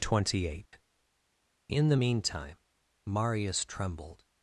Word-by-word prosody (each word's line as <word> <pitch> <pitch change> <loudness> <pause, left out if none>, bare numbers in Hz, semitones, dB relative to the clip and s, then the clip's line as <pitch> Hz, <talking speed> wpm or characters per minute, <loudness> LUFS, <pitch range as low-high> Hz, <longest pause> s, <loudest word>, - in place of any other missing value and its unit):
Twenty 100 -4 +2
eight 85 +4 -8 0.9
In 150 +2 +4
the 145 - +6
meantime, 125 -6 +1 0.5
Marius 105 -2 0
trembled. 90 -4 -8
105 Hz, 95 wpm, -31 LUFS, 95-115 Hz, 0.9 s, the